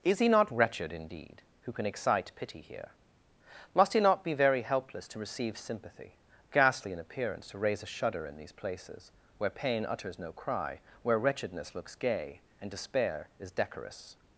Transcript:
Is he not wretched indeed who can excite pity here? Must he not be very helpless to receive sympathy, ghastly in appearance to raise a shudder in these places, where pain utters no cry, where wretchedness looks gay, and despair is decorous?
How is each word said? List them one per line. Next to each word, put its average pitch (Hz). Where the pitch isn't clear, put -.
Is 190
he 233
not 214
wretched 113
indeed 80
who 123
can 117
excite 101
pity -
here? -
Must 190
he 233
not 196
be 165
very 135
helpless 131
to 113
receive 107
sympathy, -
ghastly 131
in 87
appearance 85
to 101
raise 104
a 101
shudder 92
in 73
these 76
places, -
where 101
pain 117
utters 98
no 85
cry, 78
where 117
wretchedness 107
looks 87
gay, 87
and 98
despair 95
is 92
decorous? -